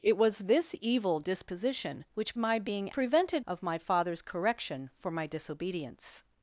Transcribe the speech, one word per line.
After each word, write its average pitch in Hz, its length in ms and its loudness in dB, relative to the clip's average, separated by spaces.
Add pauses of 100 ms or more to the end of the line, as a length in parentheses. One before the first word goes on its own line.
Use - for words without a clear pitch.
It 208 160 4
was 214 220 4
this 240 420 2
evil 214 380 2
disposition 185 920 -4
which - 220 -4
my 226 220 2
being 202 340 -4
prevented 285 560 2
of 175 160 -4
my 165 140 0
father's 175 440 0
correction 170 720 -2
for - 160 -6
my 165 160 -2
disobedience. 156 1000 -8 (180)